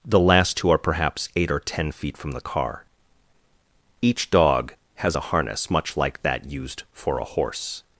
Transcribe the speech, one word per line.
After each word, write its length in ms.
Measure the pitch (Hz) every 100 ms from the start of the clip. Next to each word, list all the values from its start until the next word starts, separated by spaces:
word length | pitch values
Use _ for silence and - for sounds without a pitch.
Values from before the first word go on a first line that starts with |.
The 160 | - 104
last 380 | 90 90 90 -
two 140 | 87
are 80 | 80
perhaps 500 | - 80 78 - -
eight 160 | 87 82
or 80 | 71
ten 320 | - - 78
feet 280 | - 73 -
from 140 | 76
the 100 | 62
car. 440 | - - 62 - - _ _ _ _ _ _ _ _ _ _ _
Each 300 | 120 120 -
dog 420 | 92 78 64 64 - _
has 220 | - 92
a 160 | 76 -
harness 400 | 85 60 52 -
much 260 | 78 - -
like 260 | 69 -
that 220 | 69 64
used 380 | 69 71 65 - -
for 260 | - - 65
a 60 |
horse. 600 | 55 - 62 - - - _